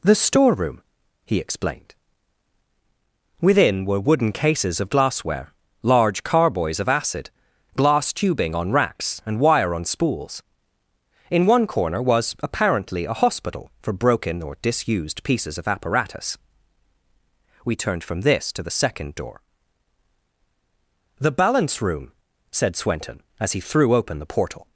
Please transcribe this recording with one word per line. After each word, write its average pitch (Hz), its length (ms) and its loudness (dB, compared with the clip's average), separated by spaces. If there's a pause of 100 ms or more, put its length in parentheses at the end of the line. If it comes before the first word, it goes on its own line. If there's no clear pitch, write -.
"The 208 120 8
storeroom," 180 640 2 (440)
he 107 120 0
explained. - 560 -6 (1500)
Within 160 460 4
were 98 140 0
wooden 120 320 2
cases 120 480 -2
of 98 100 -4
glassware, 82 640 -2 (300)
large 113 400 4
carboys 92 560 0
of 98 100 -2
acid, 131 400 -4 (460)
glass 143 360 2
tubing 104 440 0
on 87 160 -2
racks - 560 -2
and 107 120 -4
wire 127 360 2
on 85 100 -6
spools. 101 560 -4 (880)
In 180 160 2
one 226 220 4
corner 87 340 -2
was 120 400 0
apparently 101 640 -2
a 110 80 -6
hospital - 640 -2
for 110 140 -4
broken 95 480 2
or 73 220 -8
disused 110 600 -2
pieces 90 360 -2
of 85 80 -6
apparatus. 101 680 -4 (1300)
We 117 120 -2
turned 92 280 -4
from 87 180 -6
this 127 320 0
to - 100 -8
the 80 120 -8
second 76 380 -4
door. - 300 -12 (1800)
"The 147 120 0
balance 190 480 0
room," 78 340 -4 (360)
said - 260 -2
Swenton, - 460 -4 (180)
as 98 120 -2
he 95 100 -4
threw 135 320 2
open 107 240 0
the 73 140 -10
portal. - 440 -4